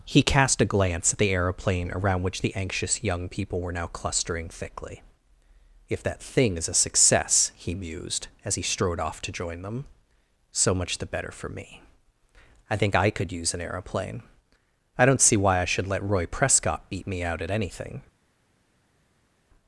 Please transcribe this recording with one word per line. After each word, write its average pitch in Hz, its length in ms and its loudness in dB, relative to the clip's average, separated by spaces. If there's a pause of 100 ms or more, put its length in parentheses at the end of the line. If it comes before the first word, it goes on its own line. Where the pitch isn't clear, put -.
He 139 200 6
cast - 380 4
a 113 40 6
glance 92 480 0
at - 60 -8
the 104 100 4
aeroplane 90 640 0
around 92 300 0
which 95 180 -2
the - 140 -2
anxious - 480 -4
young 90 260 -2
people 95 320 -4
were 87 100 -4
now 87 160 -4
clustering - 640 -4
thickly. - 540 -12 (840)
"If - 120 -4
that - 220 -6
thing 110 340 2
is 82 100 -4
a 92 60 -4
success," - 800 4
he - 200 -6
mused, 87 520 -8 (160)
as 104 120 -2
he 85 80 -4
strode 87 360 0
off 78 220 -4
to - 100 -8
join 85 300 -8
them, 113 240 -8 (680)
"so - 220 2
much 92 240 -2
the - 80 -6
better 87 260 -8
for - 180 -12
me. - 340 -14 (840)
I 110 100 -2
think 101 180 2
I 95 160 6
could 92 200 -4
use 85 220 -4
an 87 80 -8
aeroplane. 98 640 -6 (760)
I 127 80 8
don't 131 160 6
see - 160 6
why 95 240 4
I 90 40 0
should 95 220 -2
let 95 140 -2
Roy 98 240 0
Prescott - 640 0
beat - 160 -6
me 92 160 -4
out 85 220 -4
at 85 80 -4
anything. - 500 -4 (1700)